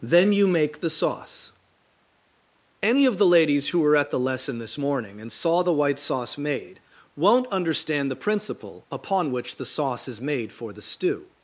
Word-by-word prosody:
Then 175 - +4
you 200 0 +4
make 150 -5 0
the 165 - -2
sauce. 160 - -1 1.3
Any 245 +7 +4
of 245 -7 +1
the 205 - +5
ladies 160 -5 +4
who 175 - 0
were 150 -1 +4
at 145 -1 +2
the - - -2
lesson 130 0 +1
this 115 +4 -4
morning 130 -8 -3
and 115 +1 -11
saw 170 +8 +1
the 175 -1 +1
white 145 -2 +1
sauce 130 -2 -1
made, 150 +5 -5 0.4
won't 235 - +3
understand 155 -6 0
the 130 - -4
principle 210 0 -3
upon 180 -8 -2
which 125 -1 -5
the 130 - -7
sauce 130 -1 -2
is 120 -2 -8
made 135 -6 -4
for 115 -3 -10
the - - -15
stew. - - -2
150 Hz, 185 wpm, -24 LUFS, 130-180 Hz, 1.3 s, the